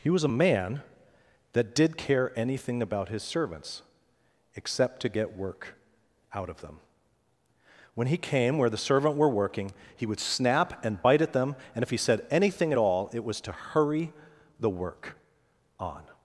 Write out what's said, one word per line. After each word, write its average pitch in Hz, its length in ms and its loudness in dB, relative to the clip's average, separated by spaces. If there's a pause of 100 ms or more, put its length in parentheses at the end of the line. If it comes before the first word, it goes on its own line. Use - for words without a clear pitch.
He 143 80 0
was 170 140 2
a 151 40 2
man 123 540 2 (720)
that 117 220 0
did 156 200 4
care 127 400 0
anything 120 460 -4
about 101 280 -4
his 107 120 -6
servants, 95 640 -8 (720)
except - 460 -2
to 123 80 -2
get 107 280 -4
work - 380 -10 (580)
out 95 160 -8
of 85 120 -16
them. 76 180 -18 (1120)
When 117 140 -2
he 156 100 0
came 135 400 2
where 123 120 4
the 110 80 -2
servant 143 380 2
were 147 140 4
working, 101 440 -2 (220)
he 117 120 -6
would 104 120 -4
snap 131 640 0
and 107 200 -2
bite 143 200 6
at 160 120 0
them 135 240 0 (180)
and 123 80 -2
if - 80 -2
he 120 60 -2
said 110 340 2
anything 170 420 2
at 139 60 2
all, 98 380 2
it 117 100 -6
was 107 180 -6
to 113 100 -10
hurry 156 600 0 (480)
the 110 100 2
work 90 460 -8 (600)
on." 76 240 -10 (220)